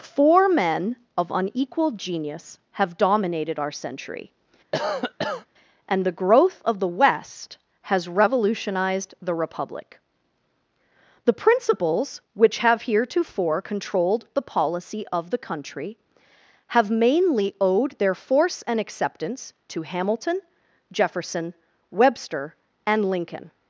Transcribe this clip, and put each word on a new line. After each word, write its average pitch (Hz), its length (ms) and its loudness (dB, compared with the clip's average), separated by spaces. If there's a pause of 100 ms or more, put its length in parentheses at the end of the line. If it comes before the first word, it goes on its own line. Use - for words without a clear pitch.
Four 339 480 4
men 190 460 0 (200)
of 175 160 -2
unequal 262 600 -2
genius 165 640 -8 (140)
have 175 260 -4
dominated 170 600 0
our 147 120 -4
century, - 600 -10 (1600)
and 190 180 0
the 180 60 0
growth 226 520 4
of 208 160 -2
the 190 80 -2
West - 680 -2 (300)
has 180 200 0
revolutionized 196 1120 0
the 180 140 -4
republic. - 680 -6 (1300)
The 233 80 4
principles 269 880 0 (140)
which 214 240 4
have 233 240 2
heretofore 208 760 0
controlled 196 680 -2 (100)
the 269 80 0
policy 175 680 -4
of 175 180 -4
the 240 80 -4
country 156 580 -10 (720)
have 220 220 2
mainly 240 680 2
owed 196 380 2
their 190 160 2
force 302 480 0
and 226 180 -2
acceptance - 720 -6 (160)
to 165 140 -8
Hamilton, 208 580 -2 (500)
Jefferson, 175 600 -4 (360)
Webster, 175 680 0 (280)
and 214 240 0
Lincoln. 175 420 -6 (200)